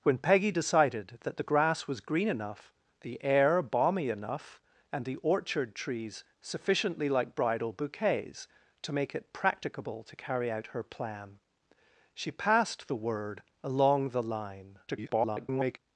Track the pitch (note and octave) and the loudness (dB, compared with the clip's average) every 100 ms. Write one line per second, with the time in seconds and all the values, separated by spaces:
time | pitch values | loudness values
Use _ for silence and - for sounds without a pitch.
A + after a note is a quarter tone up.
0 | D3+ B2+ D3+ G3 G#3 E3+ - E3 C#3 A#2 | 2 2 4 4 6 0 2 6 6 2
1 | F#2+ A#2+ - - - D3 D#3+ D#3+ - B2+ | -10 -8 -8 -6 2 4 4 0 -4 -8
2 | - D#3 G#3+ B2+ G#2 G#2 - _ _ _ | -2 0 0 -2 -6 -10 -18 _ _ _
3 | A#2+ A#2+ C#3 C#3 C#3 F3+ C3+ B2 D3 G3 | -12 -6 2 6 6 4 2 2 2 2
4 | C3 G#2 G#2+ C3 - - _ _ _ D3 | -2 -4 -4 -8 -10 -20 _ _ _ -6
5 | B2 B2+ D3+ F#3+ F#3+ D#3 A#2+ - - A#2 | -4 -2 0 0 0 -4 -4 -6 -6 -4
6 | A2 - - _ - - - F#3+ G#3 E3 | -6 -10 -18 _ -10 -4 0 2 0 -2
7 | D3 C3 A#2+ - A#2+ A2+ A#2 G2+ D3 - | 2 2 0 0 0 2 -2 -4 -6 0
8 | G#3 B2 - - - _ _ _ - C#3+ | 0 0 -4 -14 -18 _ _ _ -4 -2
9 | C#3 - - - F#3+ - D3+ - A#2 A2 | -2 -6 -10 0 0 0 -8 -8 -8 -10
10 | - - - B2+ A#2+ A2 - B2 A2 - | -12 -14 -4 -2 0 -2 -4 -8 -8 -8
11 | A#2 G#2+ G2+ G2+ _ _ _ _ _ _ | -8 -8 -14 -18 _ _ _ _ _ _
12 | _ - - - G3+ A3 A3 - - B2 | _ -10 -8 -2 2 4 2 -6 -6 -4
13 | A2+ G#2+ G#2 G2+ _ _ C#3 C3 C#3 C#3+ | -2 -2 -4 -10 _ _ -4 4 6 4
14 | C3+ B2 A2+ A2 G2+ G2 F#2+ G2 - G#2 | 2 -2 -2 -4 -6 -12 -16 -20 -10 -8
15 | A2 A2 A2+ G#2+ - C3 C3 - _ | 0 2 2 -2 -2 0 -2 -4 _